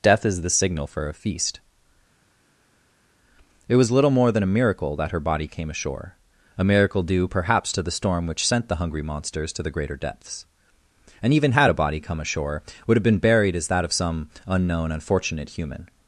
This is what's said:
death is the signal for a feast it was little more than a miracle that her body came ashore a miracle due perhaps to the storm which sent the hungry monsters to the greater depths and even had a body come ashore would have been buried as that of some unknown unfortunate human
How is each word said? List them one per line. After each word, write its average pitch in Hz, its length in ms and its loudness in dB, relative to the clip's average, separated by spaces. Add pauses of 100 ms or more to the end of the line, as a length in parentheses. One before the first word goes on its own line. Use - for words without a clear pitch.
death 104 240 6
is 92 160 0
the 87 80 -4
signal 85 380 0
for 76 200 -6
a 76 60 -8
feast - 460 -6 (2000)
it 123 80 4
was 123 160 4
little 139 180 4
more 123 220 4
than 107 100 2
a 95 60 0
miracle 95 480 0
that 78 160 -4
her 87 80 -2
body 78 260 -2
came 78 240 -8
ashore 73 460 -8 (420)
a 92 60 0
miracle 101 400 4
due 92 240 0
perhaps 98 440 0
to 92 120 -4
the 85 80 -4
storm 87 340 -2
which 80 200 -4
sent 120 220 -2
the 87 80 -2
hungry 78 260 -4
monsters 76 500 -6
to - 100 -10
the 78 80 -4
greater 73 260 -6
depths - 480 -12 (760)
and 117 100 2
even 147 200 4
had 131 200 6
a 92 60 4
body 76 260 0
come 80 200 -6
ashore 76 420 -6 (240)
would 113 100 4
have 110 80 2
been 110 140 4
buried 107 380 4
as 82 140 -4
that 90 160 2
of 85 60 -8
some 82 380 -4 (160)
unknown 87 460 0
unfortunate 78 580 -2
human 80 400 -10 (180)